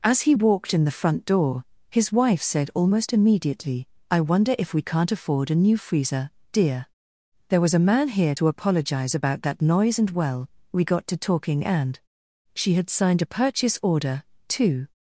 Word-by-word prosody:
As 245 +3 +4
he 300 - +5
walked 215 -8 +3
in 160 -4 +3
the 145 -2 -2
front 170 -4 -1
door, 145 -10 0 0.3
his 225 -3 +1
wife 235 - +3
said 145 -1 -1
almost 195 +8 +1
immediately, 150 - +1 0.2
"I 175 -2 +2
wonder 195 +11 +2
if 195 -7 -5
we 155 - +1
can't 165 +3 -1
afford 145 -9 -2
a 155 - +2
new 210 +6 +4
freezer, 140 -7 -3 0.2
dear. 140 - 0 0.6
There 180 - +3
was 170 0 +2
a 170 -1 +4
man 250 +10 +3
here 180 - 0
to 160 +3 +1
apologize 150 -5 -1
about 140 -3 -2
that 145 +1 -4
noise 195 +9 +3
and 215 -4 +1
well, 140 -7 -3 0.2
we 180 -2 0
got 175 +1 -2
to 175 - -3
talking 160 -4 -2
and" 140 -8 -2 0.6
She 185 -3 +1
had 180 0 -1
signed 180 -3 +2
a 165 - -4
purchase 250 -1 0
order, 150 -7 -1 0.3
too. 145 - 0
175 Hz, 185 wpm, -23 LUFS, 145-205 Hz, 0.6 s, he